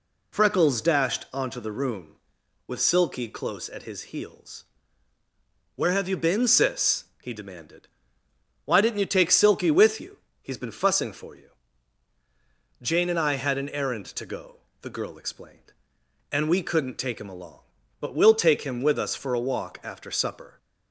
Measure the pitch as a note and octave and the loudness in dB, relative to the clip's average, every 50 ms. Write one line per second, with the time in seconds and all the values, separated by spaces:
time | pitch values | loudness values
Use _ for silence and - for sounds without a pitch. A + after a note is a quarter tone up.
0 | _ _ _ _ _ _ - - G#3+ G3+ - F#3+ E3 D3 B2+ A#2 - E3+ D#3 C#3+ | _ _ _ _ _ _ 2 2 2 4 6 4 4 4 4 2 2 2 2 2
1 | C3+ A#2+ - - - _ - C#3 C3 B2 A#2 B2+ G#2 A2 G#2 A#2 C#3 C3 A2+ F#2+ | 2 0 -2 -6 -8 _ -6 -4 -4 -4 -6 -6 -6 -6 -4 -2 -4 -4 -4 -6
2 | E2 D#2 - _ _ _ _ _ _ _ _ _ _ - B2 A#2+ - - F3 F3+ | -10 -16 -20 _ _ _ _ _ _ _ _ _ _ -8 -4 -2 0 2 4 4
3 | F3+ D3 - - A#2+ A2 - - C3+ A2+ G#2 F#2 - - - G#2+ - A2+ G#2 - | 2 2 0 -6 -6 -6 -6 -6 -6 -6 -6 -6 -10 -10 -10 -10 -10 -10 -10 -10
4 | - - - D3+ A2+ E2 - - _ - - - - _ _ _ _ _ _ _ | -12 -10 -8 -8 -8 -10 -14 -20 _ -18 -18 -18 -18 _ _ _ _ _ _ _
5 | _ _ _ _ _ _ _ _ _ _ _ _ _ _ _ - D3+ F3 F#3 G3 | _ _ _ _ _ _ _ _ _ _ _ _ _ _ _ 0 0 2 2 0
6 | F#3 F3 F#3+ D3+ C#3+ E3 F#3+ A3 B3 A3 - - C#3+ G#2+ E2 - - - - - | 0 -2 -2 0 0 0 2 2 2 4 4 4 4 2 2 -2 -2 -2 -2 -2
7 | - _ _ _ _ B2+ A2+ G#2 G2 G2 F#2 E2+ D#2 C#2+ - - _ _ _ _ | -6 _ _ _ _ -10 -10 -10 -10 -12 -14 -14 -16 -18 -20 -20 _ _ _ _
8 | _ _ _ _ _ _ _ _ _ _ _ _ _ - D#3+ F#3+ G#3+ A3 G#3 G3+ | _ _ _ _ _ _ _ _ _ _ _ _ _ 4 4 4 4 4 2 0
9 | G3 - - F#3 F3+ - - - G#3 G#3 F#3+ - F3+ E3+ D3 E3+ G#3 G#3+ - - | -2 2 2 2 4 4 4 4 6 4 4 4 2 4 6 8 6 6 6 -2
10 | F2+ - - _ _ _ _ _ _ - C3 A2+ B2+ A#2 - - - G3 F3+ - | -12 -14 -16 _ _ _ _ _ _ -8 -8 -6 -6 -10 -4 0 0 2 2 2
11 | C#3+ A2 F#2+ - F#2+ E2 D2 C#2 C#2 - _ _ _ _ _ _ _ _ _ _ | -2 -4 -6 -12 -16 -16 -16 -18 -20 -20 _ _ _ _ _ _ _ _ _ _
12 | _ _ _ _ _ _ _ _ _ _ _ _ _ _ _ _ B2+ B2+ D#3+ F3 | _ _ _ _ _ _ _ _ _ _ _ _ _ _ _ _ -4 0 0 0
13 | F3 F3 F3 E3+ D#3 D3 C#3+ C3 B2 C#3+ C3+ C3+ C#3 C#3+ C#3 D3 C#3 C3+ A#2+ G#2+ | 0 0 0 0 0 0 0 0 0 -2 -2 -2 -4 -4 -4 -2 -2 -2 -2 -4
14 | F#2+ - - - A2+ F#2 G2+ F2 D#2 D#2 - _ _ _ _ _ - - - A#2 | -8 -10 -10 -10 -8 -8 -8 -10 -10 -14 -20 _ _ _ _ _ -12 -10 -6 -6
15 | A2 F2 D#2+ D#2 - - - - F2+ D#2+ - _ _ _ _ _ _ _ _ _ | -6 -6 -8 -10 -12 -12 -12 -12 -18 -18 -18 _ _ _ _ _ _ _ _ _
16 | _ _ _ _ _ _ - C#3+ D#3 D#3 F3 F#3+ - - - D#3+ C#3 B2+ - - | _ _ _ _ _ _ -4 -2 0 2 0 0 0 0 0 0 0 -2 -8 -6
17 | - C3 A2+ - G#2+ G2 F#2 F2+ F2+ D#2+ D2 - _ _ _ _ _ _ _ _ | -6 -6 -6 -6 -10 -12 -10 -12 -14 -14 -16 -20 _ _ _ _ _ _ _ _
18 | - A#2 A#2+ D3 F#3+ A3 A3 A3 - E3+ D3 - - C#3+ B2 A#2+ B2+ D3+ D3 A#2 | -10 -6 0 6 6 6 6 6 4 4 4 4 0 -6 -4 0 2 2 2 2
19 | G#2+ G2+ - - - C3+ B2 A#2+ A#2+ C3 C3 A2 F#2+ F2 - - - A#2 F#2+ - | 0 -4 -4 -6 -4 -2 -2 0 0 0 -2 -2 -4 -6 -12 -12 -12 -12 -12 -10
20 | - - - - - A#2 - - D#2 - _ _ _ _ _ _ _ _ | -12 -6 -4 -2 -2 -4 -6 -8 -20 -20 _ _ _ _ _ _ _ _